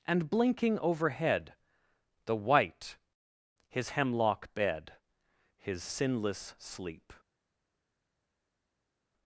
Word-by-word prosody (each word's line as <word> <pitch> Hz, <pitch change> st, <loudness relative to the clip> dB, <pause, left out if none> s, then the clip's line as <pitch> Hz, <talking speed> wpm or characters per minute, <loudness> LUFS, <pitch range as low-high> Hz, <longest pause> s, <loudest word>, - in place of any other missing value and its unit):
And 170 Hz, -2 st, +1 dB
blinking 235 Hz, 0 st, +3 dB
overhead 160 Hz, -1 st, +1 dB, 0.7 s
the 115 Hz, 0 st, 0 dB
white 110 Hz, -, +2 dB, 0.7 s
his 125 Hz, -2 st, -4 dB
hemlock 115 Hz, -7 st, +1 dB
bed -, -, -2 dB, 0.6 s
his 95 Hz, -4 st, -7 dB
sinless 120 Hz, -8 st, -2 dB
sleep. 85 Hz, -3 st, -11 dB
130 Hz, 70 wpm, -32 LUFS, 105-165 Hz, 0.7 s, blinking